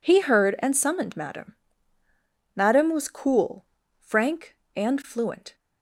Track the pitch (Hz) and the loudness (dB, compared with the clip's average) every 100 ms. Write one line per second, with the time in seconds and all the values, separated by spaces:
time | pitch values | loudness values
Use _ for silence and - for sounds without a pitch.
0 | - 381 320 214 196 202 262 277 277 359 | 4 2 4 2 2 0 -2 0 -2 -4
1 | 240 - 151 - - _ _ _ _ _ | -6 -8 -12 -12 -18 _ _ _ _ _
2 | _ _ _ _ _ - 202 262 320 320 | _ _ _ _ _ 0 4 4 2 -2
3 | - - 277 254 - - _ _ _ _ | -6 -4 0 2 0 -6 _ _ _ _
4 | _ 214 254 330 - _ _ - 214 277 | _ -2 0 -4 -12 _ _ -6 -2 -4
5 | - 233 226 - - _ _ _ | -6 -6 -6 -8 -18 _ _ _